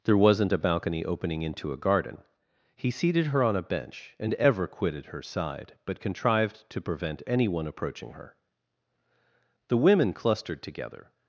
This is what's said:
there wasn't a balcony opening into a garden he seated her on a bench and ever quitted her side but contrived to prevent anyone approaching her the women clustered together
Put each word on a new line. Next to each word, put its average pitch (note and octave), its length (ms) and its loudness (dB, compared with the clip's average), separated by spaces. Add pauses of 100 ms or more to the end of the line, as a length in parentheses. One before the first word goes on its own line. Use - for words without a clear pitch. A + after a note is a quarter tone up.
there G#2 140 6
wasn't G2+ 340 6
a F#2 60 2
balcony E2+ 480 0
opening E2 380 -2
into D#2 280 -4
a C2+ 60 -6
garden F#2+ 420 0 (560)
he B2 160 -4
seated E3+ 360 0
her C#3 160 2
on A2 140 2
a F#2 40 0
bench - 560 -8
and A2 180 -2
ever G#2+ 300 2
quitted D2+ 420 -4
her D2+ 140 -10
side D2+ 520 -6 (120)
but F#2+ 140 -6
contrived A2 720 0
to - 100 -6
prevent D#2 480 -4
anyone G2+ 400 0
approaching C#2+ 440 -8
her - 260 -18 (1300)
the A#2+ 100 2
women C#3+ 360 6
clustered G#2+ 500 -2
together - 480 -12 (160)